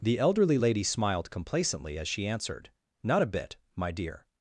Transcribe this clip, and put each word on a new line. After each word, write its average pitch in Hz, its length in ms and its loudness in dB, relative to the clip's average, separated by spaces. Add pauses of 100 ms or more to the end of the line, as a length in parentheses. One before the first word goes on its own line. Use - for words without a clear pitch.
The 113 140 2
elderly 170 400 4
lady 117 280 4
smiled 98 460 0
complacently 82 680 -4
as 80 100 -4
she - 200 -4
answered: 107 420 -6 (340)
"Not 127 180 2
a 139 60 4
bit, 92 300 -6 (180)
my 90 160 -2
dear!" 82 360 -6 (140)